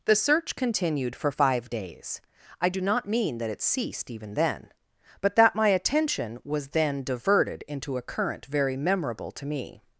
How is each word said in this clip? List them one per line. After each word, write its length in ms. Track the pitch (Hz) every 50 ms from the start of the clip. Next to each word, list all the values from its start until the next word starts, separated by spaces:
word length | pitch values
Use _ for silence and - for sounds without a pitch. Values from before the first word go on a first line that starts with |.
| _
The 100 | - 214
search 400 | 208 - - 294 330 320 - -
continued 600 | - 262 240 214 - 185 165 151 143 131 123 123
for 160 | - - 147
five 420 | 139 - 143 135 131 123 117 117
days. 520 | 123 110 98 87 - 64 - - - - _ _ _ _ - - - _
I 80 | - 185
do 120 | 175 190
not 260 | 180 196 214 220 -
mean 320 | 202 214 240 220 160 120 113
that 100 | 117 110
it 120 | 107 -
ceased 500 | - - - 262 233 131 - - - -
even 240 | 117 110 110 101 104
then, 360 | 131 165 151 104 67 - - _ _ _ _ _ _ _ - - _
but 140 | - 196 -
that 200 | 226 226 220 -
my 140 | 214 220 214
attention 680 | 196 180 _ - - 302 311 294 - - 123 107 117 120 _
was 260 | 143 147 151 139 139
then 320 | - 160 156 147 143 139
diverted 640 | 131 135 127 120 - - 202 190 143 101 82 80 -
into 300 | - 147 139 - - 131
a 60 | 127
current 440 | - - - - 202 156 107 - -
very 300 | - 139 147 139 135 131
memorable 560 | 131 143 175 196 190 160 123 113 - 87 85
to 140 | - - -
me. 340 | 143 151 143 104 67 50 - _ _ _